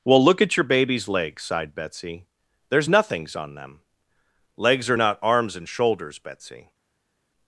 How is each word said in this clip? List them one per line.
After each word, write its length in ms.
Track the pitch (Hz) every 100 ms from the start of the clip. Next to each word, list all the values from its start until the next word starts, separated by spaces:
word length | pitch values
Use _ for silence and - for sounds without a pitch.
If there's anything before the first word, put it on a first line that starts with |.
"Well, 200 | 123 131
look 180 | 135 185
at 160 | 208 -
your 60 |
baby's 440 | 131 131 131 123 104
legs," 360 | 95 78 -
sighed 340 | - 85 80 78
Betsy;" 500 | 78 - 87 85 _ _ _ _ _
there's 200 | 139 151
nothings 480 | 202 214 90 78 -
on 180 | 73
them."" 260 | 71 67 71 _ _ _ _ _ _ _ -
Legs 340 | 110 131 117
are 80 | 117
not 220 | 110 101
arms 340 | 107 120 113 90
and 120 | 85
shoulders, 500 | - 120 98 76 -
Betsy. 500 | - 67 - 62 _ _ _ _ _ _ _ _